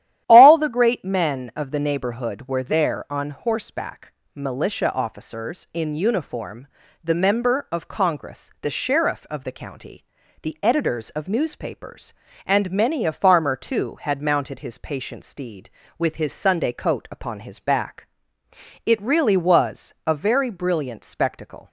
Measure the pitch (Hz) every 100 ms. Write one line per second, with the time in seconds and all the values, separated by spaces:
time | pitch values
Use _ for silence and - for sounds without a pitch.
0 | _ _ - 226 269 311 294 233 240 -
1 | 185 196 160 135 123 - 139 147 147 143
2 | 127 117 120 101 131 131 127 156 143 107
3 | - 143 147 143 240 220 - - 98 -
4 | - _ _ - 139 127 175 - 170 131
5 | 117 - - 113 113 175 - 170 156 151
6 | 202 214 - 120 95 110 139 _ _ _
7 | 160 170 190 226 240 269 - 170 - -
8 | 185 151 - - - _ 147 - - 294
9 | 247 110 - 151 135 - 104 87 - -
10 | _ _ _ _ 156 - 214 285 160 120
11 | - 151 151 220 311 - 120 104 - -
12 | - _ _ - - 202 190 190 240 311
13 | 180 - 190 175 156 131 - 247 123 -
14 | 151 139 147 147 135 135 131 - - 139
15 | - 107 - - 123 101 - _ - _
16 | 165 - 151 - 196 175 135 - 180 135
17 | - - 127 104 104 98 - 135 - -
18 | - _ _ _ _ - - - - 233
19 | 208 320 262 190 170 170 117 - - _
20 | - 147 196 254 262 180 180 165 131 113
21 | - - 135 - 110 - -